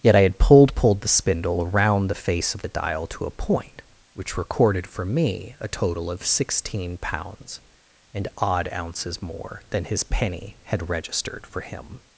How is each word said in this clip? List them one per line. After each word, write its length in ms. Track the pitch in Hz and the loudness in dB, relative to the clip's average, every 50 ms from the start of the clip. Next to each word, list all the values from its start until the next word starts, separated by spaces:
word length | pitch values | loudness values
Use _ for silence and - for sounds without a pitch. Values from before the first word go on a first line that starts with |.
Yet 140 | - 117 101 | 6 8 8
I 60 | 101 | 8
had 180 | 98 95 95 - | 6 4 4 2
pulled 340 | - - 143 139 139 135 - | 8 10 10 10 10 8 6
pulled 280 | - - 117 101 98 | 4 4 4 4 4
the 60 | - | 0
spindle 600 | - - - - 98 85 82 80 87 87 87 85 | 0 0 0 2 0 -2 0 0 -2 0 0 0
around 400 | 85 95 101 101 107 104 101 98 | 0 2 2 4 4 4 2 2
the 80 | 92 101 | 0 -2
face 400 | - - - 87 87 - - - | -4 -2 -2 -2 0 -2 -4 -4
of 80 | 98 | -6
the 80 | - - | -8 -6
dial 360 | - 80 80 82 78 80 82 | -6 -4 -4 -4 -4 -4 -6
to 180 | - - - 87 | -8 -8 -6 -8
a 60 | 82 | -8
point 500 | - - - - 196 131 - - - - - - - _ _ _ _ | -6 -6 -2 0 0 -2 -2 -8 -18 -20 -20 -20 -20 _ _ _ _
which 240 | - - - - | -10 -10 -6 -4
recorded 500 | 92 85 - - - 123 107 98 92 90 | -6 -6 -4 2 4 4 4 4 0 -4
for 180 | - - - 92 | -6 -8 -6 -4
me 500 | 95 117 160 165 117 92 92 95 - - - | -2 0 0 0 0 -2 -4 -10 -14 -12 -12
a 60 | - | -10
total 420 | 107 - - 110 90 85 85 85 85 | -10 -4 -2 -2 -2 -2 -4 -6 -6
of 160 | 87 95 - | -6 -6 -4
sixteen 720 | - - - - - - - - - - 104 90 87 87 | -2 -2 -2 -2 -2 -2 -4 -4 -4 -6 -6 -6 -6 -8
pounds 640 | - - - - 76 82 90 101 - - - - - _ _ _ _ _ _ _ _ _ _ - | -8 -8 -8 -8 -8 -10 -12 -14 -16 -16 -18 -18 -18 _ _ _ _ _ _ _ _ _ _ -8
and 140 | 101 92 - - | -8 -8 -8 -4
odd 320 | - 107 101 90 90 85 87 90 | -2 -2 0 0 0 -2 -4 -6
ounces 480 | 90 85 85 82 - - 87 85 - | -6 -8 -8 -8 -8 -8 -8 -8 -8
more 400 | 95 87 - - - - - - - - | -8 -10 -8 -10 -10 -12 -12 -14 -10 -6
than 160 | - 98 92 | -4 -4 -2
his 180 | - 107 95 - | -2 -4 -4 -2
penny 540 | - - - 120 104 87 90 92 - - - - | -2 0 0 0 -2 -4 -8 -12 -14 -16 -18 -6
had 240 | - - 90 85 82 | -4 -4 -4 -2 -4
registered 560 | 87 82 - - - - - - - - - | -4 -4 -4 -6 -6 -6 -6 -6 -10 -12 -14
for 160 | - - 90 | -8 -8 -8
him. 380 | - - - - - 87 95 - _ _ _ | -8 -8 -12 -14 -12 -14 -16 -18 _ _ _